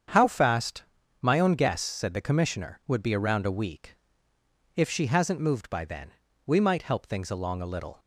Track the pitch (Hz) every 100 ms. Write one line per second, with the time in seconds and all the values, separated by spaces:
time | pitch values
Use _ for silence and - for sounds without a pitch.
0 | - 202 247 - 135 117 - - _ _
1 | _ _ 123 147 185 165 131 82 - -
2 | 101 95 - 151 165 107 80 - - 123
3 | 113 104 107 107 98 95 104 76 - _
4 | _ _ _ _ _ _ _ - 160 -
5 | 135 170 175 170 156 127 - 87 80 76
6 | - _ _ _ - 170 208 185 - 127
7 | - 98 90 92 90 90 90 90 - -